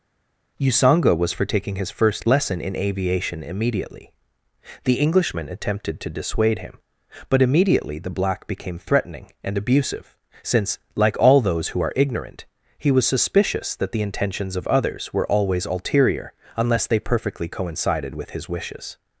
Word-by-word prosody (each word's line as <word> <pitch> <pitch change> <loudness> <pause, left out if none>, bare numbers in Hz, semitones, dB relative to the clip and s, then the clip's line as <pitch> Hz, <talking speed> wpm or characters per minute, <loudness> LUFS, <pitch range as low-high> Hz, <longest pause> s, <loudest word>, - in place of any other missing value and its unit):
Usanga 135 - +5
was 85 +1 0
for 85 - -1
taking 100 -1 -2
his 95 -2 -4
first 110 -1 0
lesson 115 -8 +2
in 95 - -5
aviation 95 -4 -2
immediately. 105 +5 -4 0.7
The 125 0 +2
Englishman 150 - +1
attempted 100 +2 -5
to - - -6
dissuade 110 0 0
him, - - -13 0.5
but 135 0 +4
immediately 130 - +3
the 90 +3 -7
black 95 +1 -2
became 95 -3 -7
threatening 90 - -1
and 100 +1 -2
abusive, 130 +6 0 0.3
since, 105 -4 +1 0.2
like 105 0 +2
all 135 +1 +8
those 85 -6 -1
who - - -2
are - - -1
ignorant, 135 -3 -2 0.3
he 145 - +1
was 130 -2 +4
suspicious 195 - +2
that - - -4
the 110 -3 -1
intentions 100 -2 -3
of 90 - -5
others - - 0
were - - -1
always 95 -2 +1
ulterior 125 +9 +1 0.2
unless 115 0 +1
they 110 - +2
perfectly 105 -7 -3
coincided 85 -3 -3
with - - -8
his - - -8
wishes. - - -7
105 Hz, 155 wpm, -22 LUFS, 95-125 Hz, 0.7 s, all